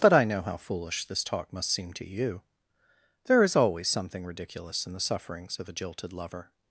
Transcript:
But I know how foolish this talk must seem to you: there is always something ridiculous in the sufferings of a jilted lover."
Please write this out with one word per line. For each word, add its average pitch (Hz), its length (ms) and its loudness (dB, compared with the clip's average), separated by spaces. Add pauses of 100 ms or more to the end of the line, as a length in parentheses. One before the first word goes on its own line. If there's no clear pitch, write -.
But 196 120 10
I 139 120 8
know 104 160 -2
how 87 160 -6
foolish 85 480 -6
this - 180 -6
talk - 300 -6
must 92 180 -4
seem 87 220 -4
to 82 140 -10
you: 98 340 -4 (840)
there 254 180 6
is 185 120 2
always 95 320 4
something 92 380 -4
ridiculous 87 640 -8
in 90 60 -10
the 90 140 -6
sufferings 90 520 -6
of 90 100 -10
a 87 40 -14
jilted 87 380 -10
lover." 90 400 -10 (200)